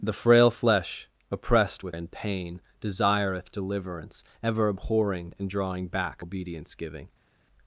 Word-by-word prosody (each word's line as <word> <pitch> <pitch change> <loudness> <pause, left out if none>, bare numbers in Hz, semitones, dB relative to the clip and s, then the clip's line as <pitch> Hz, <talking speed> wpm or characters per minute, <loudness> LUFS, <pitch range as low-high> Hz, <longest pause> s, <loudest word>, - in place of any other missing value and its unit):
'The 110 +1 -1
frail 120 +3 +8
flesh, 110 -5 +1 0.2
oppressed - - +2
with 90 -3 -7
and 85 +1 -9
pain, 90 -4 -6 0.2
desireth 100 -2 +1
deliverance, 95 -4 -6 0.2
ever 110 -2 +2
abhorring 100 -3 -1
and 100 0 -4
drawing 95 -2 -3
back 90 0 -4
obedience 90 -2 -8
giving. - - -10
95 Hz, 125 wpm, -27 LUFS, 90-105 Hz, 0.2 s, frail